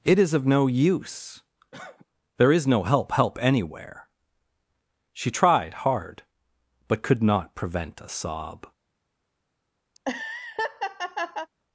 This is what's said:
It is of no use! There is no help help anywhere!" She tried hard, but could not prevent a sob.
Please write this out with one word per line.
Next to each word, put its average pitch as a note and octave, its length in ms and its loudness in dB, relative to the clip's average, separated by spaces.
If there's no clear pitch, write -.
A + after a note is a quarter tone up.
It F3+ 140 4
is F3+ 160 4
of C3+ 140 2
no C#3 180 6
use! C#3 760 0
There B2+ 140 6
is D#3 140 2
no A#2 180 4
help A#2 280 0
help A#2+ 300 0
anywhere!" A2 640 -2
She - 180 -6
tried A#2+ 540 2
hard, G#2+ 380 -2
but A2 140 -2
could A2 200 2
not G#2 340 0
prevent E2+ 440 -8
a - 80 -18
sob. D#2+ 580 -10